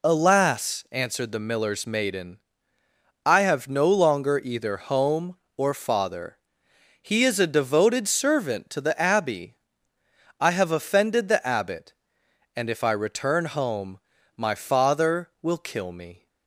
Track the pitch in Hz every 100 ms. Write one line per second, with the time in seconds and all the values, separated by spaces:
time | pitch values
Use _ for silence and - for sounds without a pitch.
0 | 156 160 170 196 180 117 - - - 123
1 | 123 - 117 107 107 113 107 101 117 110
2 | 101 92 90 - _ _ _ _ _ _
3 | _ _ - 180 196 147 135 139 156 202
4 | 165 143 139 143 127 120 107 101 - 135
5 | 139 156 180 180 _ - 139 139 - 107
6 | 95 90 85 _ _ _ _ _ _ _
7 | - 214 254 196 175 147 127 151 208 254
8 | 202 - 277 302 160 107 - - 143 -
9 | 175 208 143 95 85 _ _ _ _ _
10 | _ _ _ _ 160 175 180 160 - 202
11 | 220 233 190 220 127 117 95 82 - _
12 | _ _ _ _ _ - 117 113 117 107
13 | 104 - 135 165 160 151 127 104 95 92
14 | _ _ _ - 110 104 - 131 135 147
15 | 160 170 175 _ 160 170 - 113 92 87
16 | 87 92 _ _